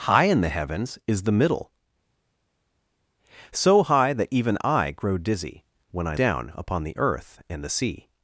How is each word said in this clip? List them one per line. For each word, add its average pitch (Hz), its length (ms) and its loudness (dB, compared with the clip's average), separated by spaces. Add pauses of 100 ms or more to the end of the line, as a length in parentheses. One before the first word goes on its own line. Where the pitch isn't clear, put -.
High 123 180 4
in 180 180 4
the 82 80 2
heavens 78 560 -6
is 101 180 0
the 107 80 2
middle, 117 380 2 (1800)
so 196 320 4
high 139 320 2
that 107 160 -2
even 117 340 2
I 117 260 0
grow 95 280 -2
dizzy 85 460 -4 (260)
when 87 160 -4
I 78 100 -4
down 78 400 -2
upon 82 280 -6
the 78 120 -8
earth - 540 -4
and 76 160 -10
the 71 60 -8
sea. - 380 -6 (140)